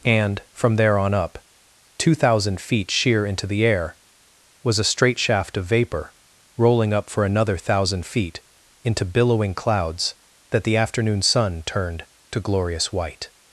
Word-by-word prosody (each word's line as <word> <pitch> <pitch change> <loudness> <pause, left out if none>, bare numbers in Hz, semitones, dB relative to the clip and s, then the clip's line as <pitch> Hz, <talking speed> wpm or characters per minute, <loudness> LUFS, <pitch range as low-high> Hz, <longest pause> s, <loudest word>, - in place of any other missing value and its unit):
And, 105 -4 +2
from 120 -3 +1
there 110 -2 +4
on 100 0 0
up, 100 - -2 0.6
two 165 -1 +4
thousand 110 - +2
feet 100 -2 -2
sheer 115 -5 +3
into 100 -1 -4
the 105 +3 0
air, 90 -8 0 0.7
was 115 -3 +2
a - - +1
straight 125 +6 +3
shaft 105 -5 0
of 100 - -3
vapor, 115 +5 -1 0.4
rolling 115 -2 +4
up 105 - -2
for 105 - 0
another 100 0 +1
thousand 95 0 -1
feet 95 -7 -4 0.4
into 110 -4 -1
billowing 110 0 +2
clouds 90 -5 -1 0.3
that - - 0
the 110 0 +2
afternoon 110 -2 0
sun 95 -6 +3
turned 85 -5 -5 0.3
to - - -3
glorious 85 -5 -2
white. - - -6
105 Hz, 155 wpm, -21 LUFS, 95-115 Hz, 0.7 s, there